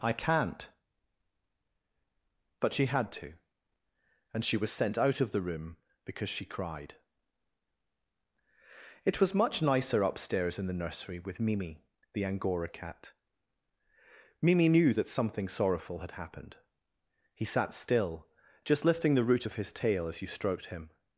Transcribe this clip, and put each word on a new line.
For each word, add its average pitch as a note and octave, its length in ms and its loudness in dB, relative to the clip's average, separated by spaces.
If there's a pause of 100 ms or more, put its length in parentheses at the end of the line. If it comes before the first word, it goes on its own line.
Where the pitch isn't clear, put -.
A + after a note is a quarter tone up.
"I A2+ 120 2
can't." - 560 0 (1900)
But A#2 140 0
she C#3 140 2
had A#2+ 260 0
to; E2+ 220 -12 (960)
and A2+ 100 -2
she - 140 2
was G#2 140 0
sent G#2 260 0
out C#3 240 2
of A#2+ 100 0
the G#2 100 0
room E2 360 -6 (280)
because G2 240 -6
she - 160 -2
cried. D#2 500 -8 (2000)
It F3+ 140 2
was F#3+ 140 4
much G3+ 280 2
nicer C3 420 4
upstairs F2+ 560 0
in G2 80 -4
the F2+ 140 -4
nursery E2+ 380 -6
with F2+ 200 -10
Mimi, G2+ 460 -4 (280)
the G2+ 120 -2
Angora F#2 440 -2
cat. - 420 -14 (1300)
Mimi E3+ 280 6
knew D#3+ 240 6
that G#2 160 2
something G#2+ 380 0
sorrowful F#2 520 -2
had E2+ 120 -8
happened. D2 460 -14 (760)
He - 120 -4
sat G#2+ 280 2
still, F#2 540 0 (360)
just D3 220 2
lifting D#3+ 300 4
the B2 80 4
root A#2+ 240 2
of G#2+ 100 -6
his - 180 -2
tail F#2+ 340 0
as D#2+ 140 -6
you F#2 60 -6
stroked - 400 -4
him. D#2+ 240 -10 (260)